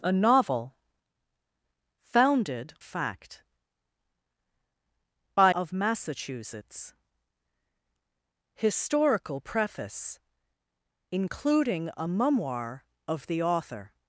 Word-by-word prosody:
A 180 Hz, -, +1 dB
NOVEL: 190 Hz, -, +4 dB, 1.3 s
FOUNDED 240 Hz, -, +2 dB
FACT. -, -, -7 dB, 1.9 s
BY 190 Hz, -2 st, +8 dB
OF 180 Hz, -2 st, -4 dB
MASSACHUSETTS. 140 Hz, -, -5 dB, 1.6 s
HISTORICAL 220 Hz, -, +1 dB
PREFACE, 215 Hz, -, -4 dB, 0.9 s
INCLUDING 190 Hz, -, 0 dB
A 160 Hz, +1 st, -5 dB
MEMOIR 170 Hz, -, -1 dB, 0.2 s
OF 160 Hz, -4 st, -5 dB
THE 165 Hz, -1 st, -2 dB
AUTHOR. 160 Hz, -, -2 dB
180 Hz, 65 wpm, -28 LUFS, 135-225 Hz, 1.9 s, BY